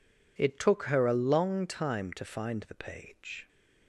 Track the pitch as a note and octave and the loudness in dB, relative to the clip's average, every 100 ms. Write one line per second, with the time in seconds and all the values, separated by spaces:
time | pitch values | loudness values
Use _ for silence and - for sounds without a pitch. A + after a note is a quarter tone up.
0 | _ _ _ - C#3 - - G3+ - C#3 | _ _ _ 0 0 2 2 2 2 2
1 | B2 A#2+ B2 D3+ F#3 F#3+ F3+ - D3+ A2 | 4 4 4 4 2 -2 -4 -4 -2 -2
2 | F#2+ - G2+ - A2 A2 - - - - | -4 -8 -8 -6 -4 -4 -6 -12 -12 -12
3 | - - - - - _ _ _ | -16 -18 -14 -14 -16 _ _ _